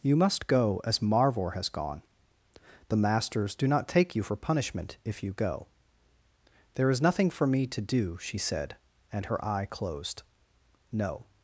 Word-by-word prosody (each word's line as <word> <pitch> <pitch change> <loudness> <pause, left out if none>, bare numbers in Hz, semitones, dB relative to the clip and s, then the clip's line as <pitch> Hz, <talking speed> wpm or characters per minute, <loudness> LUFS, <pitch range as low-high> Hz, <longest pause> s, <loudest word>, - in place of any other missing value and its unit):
"You 140 +1 +4
must 190 +5 +3
go 120 -9 +3
as 115 -2 +3
Marvor 110 -4 +3
has - - -2
gone. - - -7 0.9
The 110 - +2
masters 105 -1 +2
do 135 - +1
not 145 +1 +2
take 175 0 +3
you 110 - 0
for 105 +1 -4
punishment 145 +5 -3
if 110 -2 -6
you 100 -1 -4
go." - - -3 1.1
"There 130 +1 +3
is 130 0 +2
nothing 180 +3 +4
for 160 -2 0
me 135 -1 +2
to 125 -2 -5
do," 105 -5 -1
she 95 - -6
said, - - -2 0.3
and 100 -1 -5
her - - -3
eye 100 -2 -2
closed. 70 -6 -6 0.7
"No. 105 -3 -4
115 Hz, 170 wpm, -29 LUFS, 105-140 Hz, 1.1 s, You